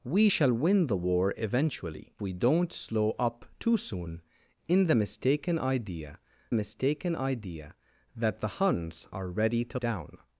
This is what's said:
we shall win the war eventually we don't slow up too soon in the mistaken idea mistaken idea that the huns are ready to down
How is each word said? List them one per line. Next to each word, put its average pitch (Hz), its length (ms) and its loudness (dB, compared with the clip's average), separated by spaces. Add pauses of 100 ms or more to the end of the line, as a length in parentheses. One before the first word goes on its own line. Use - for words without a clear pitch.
we 196 260 4
shall 135 260 4
win 165 340 2
the 110 80 2
war 90 400 2
eventually 107 840 -2
we 98 120 -2
don't 147 380 2
slow 110 480 0
up 120 260 -2 (140)
too 233 180 2
soon 85 460 -4 (460)
in 185 180 4
the 156 80 4
mistaken 139 640 0
idea 101 600 -4 (340)
mistaken 147 640 -2
idea 98 580 -6 (400)
that 113 260 0
the - 180 -4
huns 92 540 0
are 95 160 -6
ready 110 360 0
to - 140 -8
down 98 440 -4 (200)